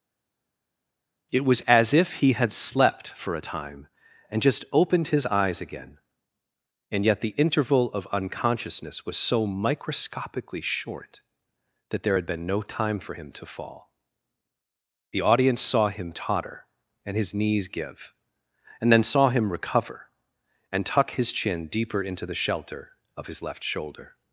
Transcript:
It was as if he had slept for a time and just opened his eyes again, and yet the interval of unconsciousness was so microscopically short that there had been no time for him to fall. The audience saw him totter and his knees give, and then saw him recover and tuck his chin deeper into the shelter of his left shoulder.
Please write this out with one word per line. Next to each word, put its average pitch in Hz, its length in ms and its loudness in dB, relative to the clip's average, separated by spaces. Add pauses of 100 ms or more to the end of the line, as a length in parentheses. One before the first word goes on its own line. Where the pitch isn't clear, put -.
(1300)
It - 120 2
was 131 180 4
as 117 320 6
if 170 200 4
he 135 180 4
had 113 200 2
slept - 560 2
for - 280 -6
a 78 60 -6
time 73 480 -10 (420)
and 107 120 -2
just 131 300 2
opened 170 360 2
his 143 180 0
eyes 101 340 0
again, 73 380 -12 (920)
and 101 140 0
yet 104 160 4
the 107 160 -4
interval 139 560 2
of 98 200 -4
unconsciousness 95 920 -4
was - 120 -6
so 113 300 0
microscopically 107 1160 -4
short - 580 -8 (720)
that 104 120 -4
there 98 140 2
had 90 120 0
been 85 200 -6
no 101 160 0
time 107 380 -2
for - 140 -12
him 76 200 -12
to - 140 -14
fall. - 440 -14 (1200)
The 98 100 -2
audience 123 400 4
saw 107 260 2
him 90 240 -6
totter - 540 -6 (400)
and 101 100 -4
his 104 160 0
knees 104 360 0
give, 78 440 -10 (680)
and 117 120 6
then 113 100 8
saw 139 280 4
him 113 220 0
recover - 560 -2 (640)
and 95 120 0
tuck - 280 2
his 123 200 -2
chin 85 360 -4
deeper 110 340 -2
into 92 240 -6
the 87 80 -8
shelter 80 580 -6 (240)
of 78 120 -10
his 82 120 -8
left 78 220 -8
shoulder. - 540 -10 (160)